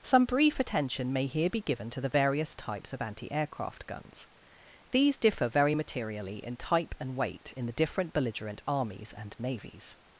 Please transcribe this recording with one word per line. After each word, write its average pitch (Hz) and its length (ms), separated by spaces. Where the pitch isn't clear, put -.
Some 254 220
brief 285 340
attention 135 540
may 135 140
here 156 220
be 226 120
given 117 300
to 123 120
the 131 80
various 143 460
types - 380
of 127 80
anti 110 300
aircraft - 540
guns. - 420
These 269 260
differ 139 320
very 147 260
materially 110 640
in 120 180
type - 440
and 131 160
weight 104 400
in 123 100
the 117 60
different 160 400
belligerent 110 560
armies 113 460
and 104 260
navies. 117 560